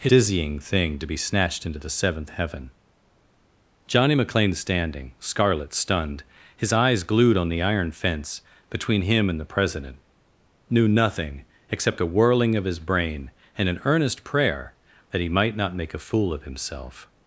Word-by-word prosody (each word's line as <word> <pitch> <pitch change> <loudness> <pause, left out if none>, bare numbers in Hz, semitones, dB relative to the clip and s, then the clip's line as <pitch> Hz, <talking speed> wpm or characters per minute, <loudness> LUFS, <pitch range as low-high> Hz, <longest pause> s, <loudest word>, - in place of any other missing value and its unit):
It 135 - +2
dizzying 95 - +4
thing 80 -1 -1
to - - -7
be - - -5
snatched - - 0
into 75 -2 -7
the 75 - -11
seventh 80 -1 -1
heaven. 75 -7 -7 1.2
Johnny 135 +5 +5
McLean 110 -7 +2
standing, 80 -10 -3
scarlet, 85 -8 0
stunned, 80 -7 -1 0.3
his - - 0
eyes 115 -2 +4
glued 115 +5 +5
on 85 -2 +1
the 85 0 -2
iron 95 -3 +1
fence 80 -2 -4 0.3
between 105 -4 0
him 105 +1 +3
and 80 -3 -3
the 80 - -12
president, 80 -9 -2 0.7
knew 115 -2 +4
nothing 95 -10 +1 0.3
except - - 0
a - - +1
whirling 115 +5 +4
of 100 -2 -2
his 90 -3 -3
brain 80 -5 -2 0.3
and 100 - +1
an 90 0 -2
earnest 140 -4 +1
prayer 130 - -1 0.3
that 95 - -2
he 85 - -2
might 100 +6 +1
not 100 -4 -2
make 80 -2 -7
a - - -11
fool 105 -6 0
of 75 -1 -7
himself. 65 -1 -9
90 Hz, 165 wpm, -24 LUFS, 80-110 Hz, 1.2 s, Johnny